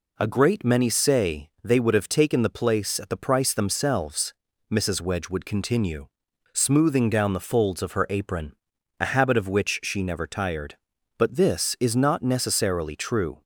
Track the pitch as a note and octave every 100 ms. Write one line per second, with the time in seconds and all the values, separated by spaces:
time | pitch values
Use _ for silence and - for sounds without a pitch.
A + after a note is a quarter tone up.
0 | _ _ G#2+ A#2 D3 G#3+ A#2+ B2 B2 -
1 | - C3+ F#2 D2+ C#2+ _ G2+ B2 A2+ G#2+
2 | - - D#3 C3+ A2 - A#2 G#2+ G2+ -
3 | - - - C3 C3+ - G2+ - C#3+ A#2
4 | D2+ - - _ _ _ _ G#2+ - F2+
5 | E2+ F2+ - F#2 - G#2 - A#2+ F#2+ D2+
6 | C#2 _ _ _ _ - - D3 D#3+ C3+
7 | A#2 G#2+ G#2 F#2 - B2 G2+ F2+ F#2 -
8 | - G2+ G2+ F2 D2+ - _ _ _ _
9 | - C3+ B2+ A#2 F#2+ G2 G2 - - G2+
10 | F#2 E2 D#2+ - F#2+ D#2 D2 - _ _
11 | _ _ A2+ C#3 F#3 F2 - - B2 A#2
12 | C#3 E3 B2+ B2+ - - G#2 F2 D#2 D2+
13 | - A#2 E2 C#2